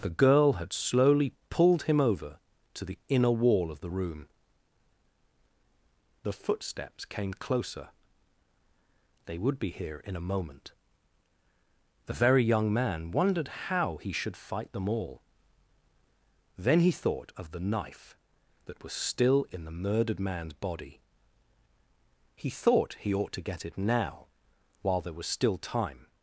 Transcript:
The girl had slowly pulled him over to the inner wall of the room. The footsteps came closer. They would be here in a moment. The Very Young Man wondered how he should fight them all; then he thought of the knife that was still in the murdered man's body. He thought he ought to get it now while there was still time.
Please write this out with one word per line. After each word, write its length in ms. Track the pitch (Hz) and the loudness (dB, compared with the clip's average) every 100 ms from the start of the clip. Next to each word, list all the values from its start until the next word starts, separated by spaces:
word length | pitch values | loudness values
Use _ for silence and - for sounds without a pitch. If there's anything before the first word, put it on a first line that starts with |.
The 80 | 92 | -6
girl 440 | 80 131 143 147 | 4 6 8 6
had 200 | 95 82 | 2 -6
slowly 600 | - - 123 135 147 139 _ _ | -6 0 4 6 4 2 _ _
pulled 320 | - 175 175 | 4 4 4
him 180 | - 147 | 2 2
over 380 | 135 92 73 - _ _ _ | 4 0 -6 -14 _ _ _
to 120 | - | -10
the 120 | 87 90 _ | -8 -10 _
inner 220 | 131 123 | 4 4
wall 400 | 117 120 101 85 | 4 4 4 0
of 120 | 76 | -6
the 80 | 87 | -6
room. 400 | 92 90 76 71 _ _ _ _ _ _ _ _ _ _ _ _ _ _ _ _ _ _ _ | -4 -4 -6 -14 _ _ _ _ _ _ _ _ _ _ _ _ _ _ _ _ _ _ _
The 80 | 104 | -6
footsteps 760 | - - - - - 71 - | -4 -2 -2 -4 -10 -12 -14
came 280 | - - 98 | -12 -6 -6
closer. 560 | 95 - 127 - - - _ _ _ _ _ _ _ _ _ _ _ _ _ | -8 -2 -2 -2 -10 -14 _ _ _ _ _ _ _ _ _ _ _ _ _
They 120 | - 85 | -10 -4
would 220 | 117 139 | -4 -2
be 120 | 95 | -6
here 300 | - 82 76 | -6 -8 -8
in 100 | 104 | -8
a 140 | 90 87 | -6 -2
moment. 420 | 98 80 67 - _ _ _ _ _ _ _ _ _ _ _ _ _ | -4 -4 -12 -20 _ _ _ _ _ _ _ _ _ _ _ _ _
The 80 | - | -10
Very 300 | - 120 131 | 2 6 6
Young 300 | 113 110 107 | 6 4 4
Man 380 | 110 127 82 82 | 2 0 -2 -2
wondered 360 | 110 196 175 135 - - | 0 2 0 -4 -10 -4
how 300 | 185 131 78 | -2 -2 -4
he 120 | 101 | -6
should 240 | 87 110 - | -4 -6 -8
fight 340 | - 98 - | -8 -6 -6
them 160 | 107 95 | -4 -2
all; 340 | 113 80 62 _ _ _ _ _ _ _ _ _ _ _ _ _ - | -2 -4 -10 _ _ _ _ _ _ _ _ _ _ _ _ _ -4
then 220 | 95 165 | 2 6
he 140 | 175 | 4
thought 400 | - 104 69 - | 2 -2 -2 -8
of 160 | - 80 | -14 -12
the 80 | 85 | -4
knife 580 | 95 107 - - - - _ _ _ _ - | -2 -2 -6 -14 -20 -20 _ _ _ _ -18
that 140 | - | -14
was 80 | - | -12
still 540 | - - - 123 139 - | -8 -8 2 4 4 0
in 140 | 90 | -8
the 160 | 80 85 | -8 -6
murdered 400 | 98 110 110 95 | 0 0 0 0
man's 320 | 98 87 82 | -2 -4 -8
body. 480 | - 95 82 71 - _ _ _ _ _ _ _ _ _ _ _ _ _ _ | -8 -6 -6 -10 -16 _ _ _ _ _ _ _ _ _ _ _ _ _ _
He 120 | 135 | -8
thought 460 | - - 240 80 - | 0 4 4 2 -4
he 120 | 104 | -2
ought 200 | 98 104 | 0 -2
to 160 | - 87 | -6 -6
get 160 | 87 | -8
it 120 | 82 - | -8 -4
now 500 | 101 120 82 - - _ _ _ _ _ | 0 0 -2 -8 -20 _ _ _ _ _
while 200 | 98 92 | -2 0
there 180 | 85 80 | -2 -8
was 80 | - | -8
still 300 | - 123 92 | 0 0 0
time. 500 | - 120 92 67 - _ | -4 -4 -4 -8 -20 _